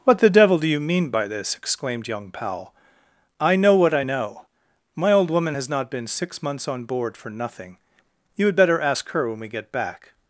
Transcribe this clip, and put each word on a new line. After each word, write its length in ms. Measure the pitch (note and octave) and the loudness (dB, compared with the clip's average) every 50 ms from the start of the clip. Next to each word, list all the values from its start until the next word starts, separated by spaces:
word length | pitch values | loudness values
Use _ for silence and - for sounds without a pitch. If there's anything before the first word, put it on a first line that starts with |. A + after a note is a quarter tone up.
| _ | _
"What 160 | C4 B3 F#3 | 4 4 6
the 100 | A3+ G#3+ | 6 6
devil 280 | F3+ G#3 G#3+ F#3+ F#3 | 8 8 6 8 6
do 100 | D#3+ D#3 | 2 2
you 120 | D#3+ D3+ D3 | 0 -2 -2
mean 300 | D3 D#3 F3 F3+ F3 C3+ | -2 -2 0 0 0 0
by 180 | A2 A2 G#2 | -2 -2 -2
this?" 280 | G2+ G#2+ G#2 F#2 - - | -2 -6 -8 -6 -8 -10
exclaimed 520 | - - - - _ - C3 A#2+ A#2 A2 | -10 -6 -8 -8 _ -6 -6 -6 -6 -8
young 240 | A2+ A2 G#2 G2+ F#2+ | -8 -8 -10 -10 -14
Powell. 420 | - - A#2 G2+ F#2 F2 F#2+ - _ _ _ _ _ _ _ _ _ _ _ _ _ _ | -12 -8 -8 -6 -6 -8 -10 -16 _ _ _ _ _ _ _ _ _ _ _ _ _ _
"I 160 | D3+ E3 F#3 | 0 2 2
know 200 | F#3+ G3 G3+ G3 | 4 6 6 6
what 180 | F#3+ F3 D#3+ D#3 | 6 6 4 4
I 100 | C#3+ | 0
know. 460 | C3+ C3 C3+ C3 A2+ G#2 G2 - - _ _ _ _ _ _ _ _ _ _ | -2 -2 -4 -4 -4 -6 -8 -16 -20 _ _ _ _ _ _ _ _ _ _
My 160 | D#3 E3+ G3+ | -2 0 4
old 200 | G3+ G3+ F#3 D#3 | 4 4 2 2
woman 260 | D#3+ E3+ E3+ D#3+ D3 | 0 0 0 0 -4
has 160 | C#3 C3 C3+ | -6 -6 -4
not 200 | D3 C3+ C3 B2 | -4 -4 -4 -4
been 160 | - B2 A#2 | -8 -8 -8
six 360 | A2+ - - F3 E3+ - - | -8 -8 -8 -8 -8 -8 -8
months 260 | - D3 C#3+ C3+ - - | -8 -8 -6 -6 -6 -8
on 160 | C3+ B2 A#2+ | -8 -8 -6
board 320 | A#2 C3 B2+ A#2+ A2+ G#2+ | -6 -4 -4 -4 -4 -6
for 140 | - - A#2 | -10 -14 -14
nothing. 480 | G#2+ A2+ A#2+ A#2 - - F#2 F2+ F2+ _ _ _ _ _ _ _ _ _ _ _ _ | -8 -8 -8 -10 -10 -14 -18 -18 -18 _ _ _ _ _ _ _ _ _ _ _ _
You 100 | - G3+ | -2 -2
had 100 | G#3 F#3 | 0 4
better 240 | F3+ F#3+ E3+ E3+ D#3+ | 4 4 4 4 0
ask 300 | D3+ C#3+ C3+ - - - | 0 -2 -2 -2 -6 -6
her 200 | - E3 C3+ A#2 | -4 -4 -2 -2
when 100 | A2 G#2+ | -6 -8
we 80 | A2 G#2+ | -12 -10
get 240 | A#2 A2 G#2+ _ | -10 -10 -10 _
back." 400 | - B2+ A2 F2+ F2+ - - _ _ _ _ | -8 -6 -6 -6 -8 -12 -20 _ _ _ _